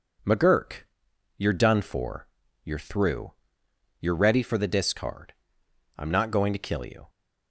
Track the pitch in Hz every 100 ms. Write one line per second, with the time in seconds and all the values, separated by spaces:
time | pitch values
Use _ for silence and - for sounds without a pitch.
0 | _ _ - 107 175 127 - - _ _
1 | _ _ _ _ 101 90 113 107 - 73
2 | 60 52 - _ _ _ - 76 - 104
3 | 95 62 92 _ _ _ _ _ _ _
4 | 85 85 104 123 120 110 98 98 - -
5 | - - 80 _ _ _ _ _ _ -
6 | 76 92 113 104 101 101 - 67 - -
7 | - _ _ _ _